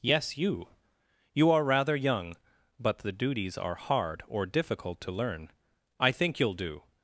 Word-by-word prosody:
"Yes, 150 +3 +3
you. 190 +4 -1 0.6
You 155 +3 +7
are 155 -1 +5
rather 135 +2 +4
young, 120 -12 -1 0.4
but - - 0
the 100 - -4
duties 105 -4 -2
are 85 0 -4
hard - - -1
or 100 -3 -2
difficult 90 - -2
to 95 - -7
learn. 95 -7 -4 0.5
I 130 0 +7
think 170 -1 0
you'll 105 - +3
do. 85 -5 -7
125 Hz, 160 wpm, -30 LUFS, 95-150 Hz, 0.6 s, You